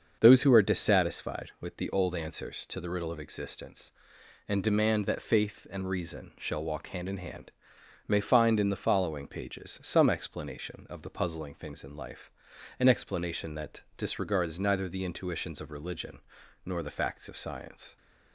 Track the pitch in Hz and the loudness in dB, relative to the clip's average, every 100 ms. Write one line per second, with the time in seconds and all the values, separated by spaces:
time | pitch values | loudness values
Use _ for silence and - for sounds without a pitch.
0 | _ _ 113 131 143 117 101 92 - 98 | _ _ 10 10 10 6 6 4 6 4
1 | 87 - - - - _ 87 - 92 98 | 4 -2 -4 -8 -10 _ -10 -4 -2 2
2 | 92 85 80 - 60 - - 92 85 90 | 2 0 -4 -6 -6 -8 -8 -6 -4 -2
3 | 82 80 76 - - - 69 - - _ | -4 -6 -6 -6 -4 -6 -8 -10 -12 _
4 | - - - - - 101 104 104 107 107 | -20 -20 -20 -20 -4 0 2 2 2 2
5 | 98 - - 110 104 - - 95 95 92 | 0 -4 2 2 2 -4 -10 -6 -2 -2
6 | 82 80 90 - - 78 80 78 - 90 | -4 -8 -12 -10 -6 -4 -2 -6 -6 -6
7 | 90 95 87 - - _ _ - - - | -6 -6 -8 -10 -16 _ _ -20 -20 -20
8 | - 104 - 123 117 110 101 98 - 101 | 0 0 4 4 6 4 2 0 2 2
9 | 90 73 69 - - - - - - 160 | 2 -4 -8 -10 -10 -10 -8 -6 2 4
10 | 139 87 - 87 73 73 - - 85 80 | 4 2 -4 -6 -8 -8 -12 -14 -12 -10
11 | 82 - 90 80 73 71 78 71 71 73 | -10 -2 -2 -2 -8 -8 -10 -10 -10 -10
12 | 64 - - _ - - - - 127 117 | -10 -12 -18 _ -20 -20 -20 4 4 4
13 | - 90 87 82 82 76 73 - - - | 0 -2 -2 -4 -6 -6 -8 -10 -16 -4
14 | 104 - 90 98 85 82 101 98 92 92 | -2 -2 0 0 0 -2 0 0 -2 -4
15 | 92 85 90 85 85 80 73 73 82 85 | -4 -4 -6 -4 -6 -8 -8 -8 -6 -6
16 | - - - - - _ - 87 73 - | -8 -12 -20 -20 -20 _ -4 -4 -4 -2
17 | 76 - - - - 67 - - - - | -4 -4 -6 -4 -4 -6 -10 -12 -12 -14
18 | _ _ _ | _ _ _